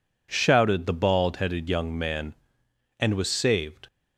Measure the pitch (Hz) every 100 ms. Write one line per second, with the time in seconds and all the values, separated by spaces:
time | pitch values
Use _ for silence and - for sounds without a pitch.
0 | _ _ _ - - 127 110 95 90 82
1 | 98 92 90 85 92 87 82 85 82 82
2 | 80 78 76 - _ _ _ _ _ _
3 | 113 98 92 - 131 104 76 - - _
4 | _